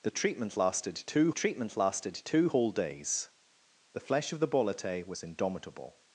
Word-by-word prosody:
The - - -1
treatment 105 - -1
lasted 95 0 +1
two 155 +2 +3
treatment 155 - -2
lasted 95 0 0
two 160 +2 +3
whole 120 -8 +3
days. 70 -5 -2 0.6
The - - -7
flesh 145 +3 0
of 160 - -8
the 160 - +3
bolete 95 -7 0
was 90 - -8
indomitable. 85 -6 -6
105 Hz, 155 wpm, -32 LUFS, 95-150 Hz, 0.6 s, two